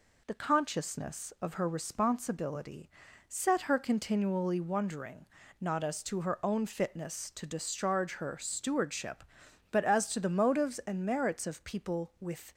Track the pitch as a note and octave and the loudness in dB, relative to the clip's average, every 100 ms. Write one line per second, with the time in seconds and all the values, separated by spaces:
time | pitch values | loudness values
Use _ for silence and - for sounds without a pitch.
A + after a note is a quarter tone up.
0 | _ _ - - - D4+ C#4+ - - - | _ _ -8 -6 4 4 4 -2 -4 -6
1 | C#3 - - - E3 E3 F3 E3 - - | -8 -8 -12 -6 -6 0 0 0 -4 2
2 | A3 A#3+ - E3+ D3+ D3 D3+ D3+ - - | 2 2 -2 -2 -2 -4 -8 -14 -16 -20
3 | - - _ - F#4+ F#4 - C4+ C4 A3+ | -20 -20 _ 0 2 2 4 2 4 0
4 | - G#3 G3 F#3 F3+ F3+ E3+ F#3+ G3+ D3+ | 2 2 2 2 2 0 0 0 -2 -4
5 | B2+ - - - - - F3+ D#3+ D#3 D3+ | -8 -12 -20 -20 -20 -6 0 0 0 -4
6 | - F#3+ F3 - G3+ A3 G#3+ - F#3+ E3 | -4 -2 0 0 0 0 0 -2 -2 -2
7 | D3+ - - - D#3 D#3+ - - F#3+ F#3+ | -8 -8 -8 -10 -6 -4 -4 0 2 4
8 | F3+ - D3 C#3 - - C4 C#4+ D#3 - | 2 -2 -6 -6 -6 -4 0 0 0 -2
9 | F2+ - - - - - _ G#3+ F#3+ G#3+ | -6 -10 -14 -20 -20 -20 _ 2 6 4
10 | G#3 G#3+ F#3 F3+ A#3 C#4 D4 A#3+ - F#3 | 4 0 2 4 4 4 0 -2 -4 -2
11 | F#3 C4+ B3 E3 - D#3+ - G#3 - E3+ | 0 2 0 0 -6 -6 -8 -8 -2 -2
12 | E3+ _ F3+ E3 - | -4 _ -8 -8 -10